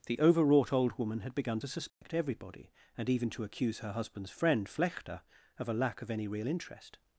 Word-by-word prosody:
The 120 Hz, +2 st, -2 dB
overwrought 150 Hz, -4 st, +7 dB
old 130 Hz, -1 st, +3 dB
woman 115 Hz, -3 st, -2 dB
had 125 Hz, +2 st, -9 dB
begun 120 Hz, -6 st, -1 dB
to 140 Hz, -, -5 dB
suspect 165 Hz, +3 st, -8 dB
everybody, 150 Hz, -8 st, -4 dB, 0.3 s
and -, -, -3 dB
even 120 Hz, -2 st, +2 dB
to 115 Hz, -, -5 dB
accuse 110 Hz, +2 st, -2 dB
her 105 Hz, -2 st, -6 dB
husband's 105 Hz, -3 st, -6 dB
friend, 150 Hz, -12 st, +2 dB
Flechter, 175 Hz, +8 st, -3 dB, 0.4 s
of 125 Hz, -, -6 dB
a 115 Hz, -, -1 dB
lack 115 Hz, -3 st, -1 dB
of -, -, -10 dB
any 110 Hz, -2 st, -3 dB
real 105 Hz, +3 st, -4 dB
interest. 170 Hz, +3 st, -6 dB
125 Hz, 200 wpm, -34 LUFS, 110-145 Hz, 0.4 s, overwrought